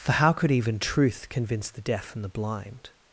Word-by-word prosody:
For -, -, +2 dB
how 155 Hz, +2 st, +7 dB
could 165 Hz, -1 st, +1 dB
even 115 Hz, -5 st, +2 dB
truth 130 Hz, +1 st, +2 dB
convince 115 Hz, -4 st, -3 dB
the 120 Hz, -1 st, -14 dB
deaf 110 Hz, -2 st, -4 dB
and 110 Hz, -, -7 dB
the 100 Hz, -, -7 dB
blind? 110 Hz, +3 st, -7 dB
115 Hz, 210 wpm, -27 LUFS, 105-130 Hz, -, how